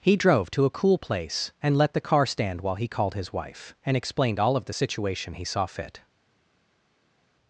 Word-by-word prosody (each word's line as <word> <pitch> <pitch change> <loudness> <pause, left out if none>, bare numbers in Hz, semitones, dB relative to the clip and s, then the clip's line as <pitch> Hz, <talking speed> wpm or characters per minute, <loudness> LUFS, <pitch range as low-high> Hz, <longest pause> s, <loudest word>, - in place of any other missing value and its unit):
He 190 +2 +6
drove 170 - +4
to 135 - +3
a 135 - +2
cool 195 +4 +4
place, 90 - -3
and 145 -1 +3
let 150 0 +4
the - - 0
car 150 -4 +4
stand 100 -8 -3
while 95 0 -2
he 115 +6 -4
called 105 -5 -2
his 95 -3 -7
wife, - - -9
and 135 - +1
explained 125 -4 0
all 125 +6 +3
of - - -5
the - - -8
situation 95 - -3
he 90 0 -10
saw - - -1
fit. - - -12
120 Hz, 200 wpm, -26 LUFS, 95-145 Hz, -, He